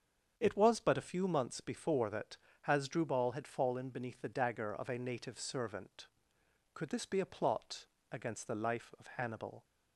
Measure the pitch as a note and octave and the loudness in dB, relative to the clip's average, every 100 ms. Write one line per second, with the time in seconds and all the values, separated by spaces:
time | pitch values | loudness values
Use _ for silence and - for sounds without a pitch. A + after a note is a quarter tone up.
0 | _ _ _ _ G3+ - A3 A3 - C#3+ | _ _ _ _ 2 8 6 8 2 2
1 | - F3+ F#3+ D#3+ A#2+ - - C3 - C#3+ | 0 -2 2 2 0 -4 -8 -4 0 2
2 | G#2+ G#2 - - _ _ - D3 C3+ E3+ | 2 -2 -6 -14 _ _ 2 2 2 -2
3 | D3+ C3 B2 B2+ - - C3 B2 C3 B2+ | 2 2 2 -2 -8 0 0 0 -4 -6
4 | B2 - A#2+ C3+ B2 A2+ G#2+ - C3 B2 | -8 -6 -6 0 0 0 -4 -4 -4 -4
5 | B2 A#2+ - G#2+ - C#3 A2+ G2 - - | -4 -6 -8 -8 -6 -4 -4 -6 -10 -18
6 | - _ _ _ _ _ _ - D#3 A#3+ | -20 _ _ _ _ _ _ -8 -4 -4
7 | - F#3+ F3 - D3+ A2 - - - _ | -2 -2 -2 2 2 2 -4 -14 -14 _
8 | _ C3+ B2 G#2+ - A2 A2+ A#2 - - | _ -6 -4 -4 -4 0 0 0 -6 -20
9 | - - A#2+ A2 A2 A#2 _ _ _ | -12 -6 -6 -4 -8 -10 _ _ _